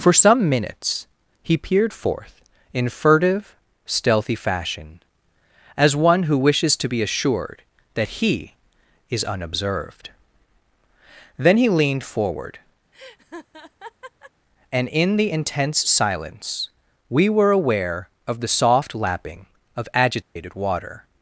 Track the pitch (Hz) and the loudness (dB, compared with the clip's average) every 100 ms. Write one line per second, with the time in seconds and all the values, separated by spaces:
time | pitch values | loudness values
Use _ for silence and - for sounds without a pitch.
0 | 180 170 202 254 175 127 98 - - - | 6 6 6 6 4 0 -2 -8 -8 -8
1 | - _ _ _ - 165 - 190 220 - | -12 _ _ _ -2 -2 2 0 0 -2
2 | - - - _ _ _ _ 127 123 - | -4 -4 -10 _ _ _ _ -4 -4 0
3 | 151 156 180 196 - _ _ _ - - | 4 4 4 0 -6 _ _ _ -8 -2
4 | 123 110 107 110 - 92 87 - 78 82 | 2 2 0 -4 -2 -2 -4 -10 -12 -20
5 | _ _ _ _ _ _ _ - 147 143 | _ _ _ _ _ _ _ 2 2 4
6 | 165 180 160 143 135 143 160 - 127 120 | 4 4 2 2 2 2 0 0 -2 -2
7 | 104 - 143 104 76 - _ _ _ - | -2 -2 0 0 -4 -12 _ _ _ -4
8 | 107 - 220 107 - _ _ _ _ _ | -4 -2 0 0 -6 _ _ _ _ _
9 | _ 113 - 98 85 85 98 95 73 _ | _ -6 -4 -6 -6 -4 -2 -4 -6 _
10 | - _ _ _ _ _ _ _ _ _ | -20 _ _ _ _ _ _ _ _ _
11 | _ - - - 139 214 247 170 143 135 | _ -20 -20 2 4 4 4 2 2 -2
12 | - - 101 71 65 - _ _ _ _ | -6 -2 -2 -4 -10 -16 _ _ _ _
13 | 523 - _ 339 - 311 302 _ 415 _ | -20 -20 _ -20 -18 -20 -20 _ -20 _
14 | 508 _ - _ _ _ _ 127 123 156 | -20 _ -20 _ _ _ _ -6 -4 -2
15 | 180 208 214 160 151 147 143 156 - - | 0 0 -2 -4 -4 -4 -2 -2 -2 0
16 | 107 90 78 - - - - _ _ _ | 0 -2 -8 -14 -12 -10 -12 _ _ _
17 | _ 127 202 214 202 202 143 107 90 85 | _ 0 2 4 2 2 2 -2 -2 -6
18 | 95 _ - 120 - - 120 127 - 110 | -10 _ -10 -6 -4 0 4 4 2 -6
19 | 101 87 78 85 98 _ _ - 113 123 | -4 -4 -8 -16 -20 _ _ -12 -2 2
20 | 127 117 _ - 104 98 98 90 - 107 | 2 0 _ -14 -12 -6 -4 -4 -6 -16
21 | _ _ | _ _